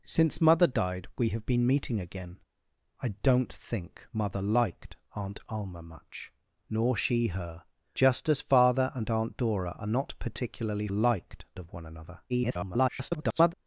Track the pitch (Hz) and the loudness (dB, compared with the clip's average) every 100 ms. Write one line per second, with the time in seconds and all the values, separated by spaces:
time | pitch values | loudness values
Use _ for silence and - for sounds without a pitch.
0 | - - 160 - 156 165 165 123 92 92 | -2 2 2 4 4 6 4 2 -2 -4
1 | - - 113 113 - 123 120 139 - 113 | -8 -2 0 0 0 2 4 2 0 -4
2 | 90 92 90 90 _ _ _ _ _ _ | -4 -8 -10 -12 _ _ _ _ _ _
3 | 123 98 139 123 127 - - 110 85 - | -6 2 4 4 2 -8 -6 -6 -6 -16
4 | - 110 101 98 98 113 110 - - - | -6 -2 0 0 2 2 2 -4 -18 -18
5 | _ 110 98 98 - 110 98 87 82 80 | _ -6 -6 -8 -8 -6 -6 -8 -10 -14
6 | _ - - _ _ _ _ 110 120 120 | _ -14 -14 _ _ _ _ -2 0 0
7 | - 120 117 90 85 82 _ _ _ - | 0 0 0 -2 -6 -10 _ _ _ 2
8 | 131 127 - 147 - 131 123 123 131 131 | 4 4 0 -2 4 4 6 4 -2 -2
9 | 110 113 113 - 120 101 87 - 107 120 | -2 -2 -2 -2 -2 0 -2 -4 -2 -2
10 | 143 - 113 - 123 - 110 104 104 101 | -2 -6 -6 -4 -6 -4 -4 -2 -2 2
11 | 117 104 _ - - - 85 90 80 80 | 2 2 _ -16 -12 -12 -10 -10 -10 -12
12 | 80 - _ 123 107 - 101 92 131 - | -12 -16 _ 0 0 -2 -4 0 0 0
13 | - 151 131 - 165 - | -6 -2 -2 2 2 2